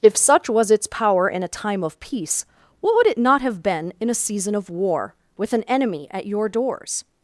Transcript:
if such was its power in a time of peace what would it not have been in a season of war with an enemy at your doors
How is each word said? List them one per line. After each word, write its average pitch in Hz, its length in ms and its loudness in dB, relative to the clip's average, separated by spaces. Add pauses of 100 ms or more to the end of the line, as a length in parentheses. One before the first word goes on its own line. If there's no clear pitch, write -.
if 214 160 8
such - 320 4
was 220 220 2
its 214 160 2
power 196 420 0
in 185 140 -4
a 170 40 -6
time 202 360 -6
of 156 160 -6
peace - 440 -6 (360)
what 440 160 0
would 466 120 6
it - 120 0
not 254 220 4
have 226 200 -4
been 175 380 -2
in 226 100 -2
a 240 60 0
season 208 400 -4
of 202 140 -4
war 170 440 -2 (240)
with - 160 -4
an 226 140 0
enemy 226 420 -2
at - 160 -10
your 208 220 -4
doors 226 560 -6 (200)